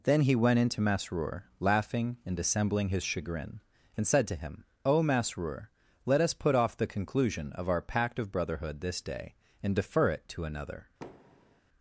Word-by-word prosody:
Then 145 +3 +5
he 135 -2 +5
went 120 +1 +5
in 120 0 +4
to 115 - -3
Masrur, 100 -2 -1 0.2
laughing 110 +5 +1
and 90 -1 -4
dissembling 105 +2 +1
his 95 -1 -1
chagrin, 95 +7 -4 0.4
and - - -1
said - - +4
to - - -4
him, - - -11 0.2
"O 150 +4 +5
Masrur, 105 - -1 0.3
let 140 +4 +4
us 165 -1 +3
put 150 -3 +2
off 120 -2 +3
the 115 - 0
conclusion 100 - -2
of 90 0 -7
our 85 -2 +2
pact 120 +6 -2
of 110 -5 -3
brotherhood 80 -4 -4
this 90 0 -3
day - - -9 0.3
and 100 -1 -1
defer 100 - +3
it - - -7
to 85 - -7
another." 75 -2 -9
105 Hz, 180 wpm, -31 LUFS, 90-120 Hz, 0.4 s, Then